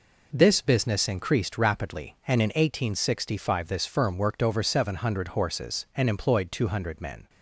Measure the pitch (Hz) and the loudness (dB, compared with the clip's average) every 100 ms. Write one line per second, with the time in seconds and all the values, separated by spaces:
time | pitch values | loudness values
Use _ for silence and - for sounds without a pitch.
0 | _ _ _ 131 190 196 - 120 - 101 | _ _ _ 6 6 6 2 2 2 0
1 | - 95 - 139 85 - 110 104 107 80 | 0 -4 0 0 0 2 2 2 -4 -8
2 | 69 _ - 127 107 156 156 - 120 98 | -12 _ 0 2 2 2 0 0 -4 -2
3 | - 117 - 107 - 92 82 92 - - | -2 -2 -4 -4 0 -2 -2 -4 -2 0
4 | 113 90 104 - 117 107 101 147 107 92 | 0 0 -2 0 0 0 0 0 -2 -2
5 | 117 95 90 - 85 - 60 - - - | -2 -2 -4 -2 -2 -4 -6 -8 -8 -2
6 | 127 98 - 113 92 - 113 101 87 80 | 0 0 2 2 0 -2 -2 -2 -6 -8
7 | 85 55 - _ | -10 -12 -20 _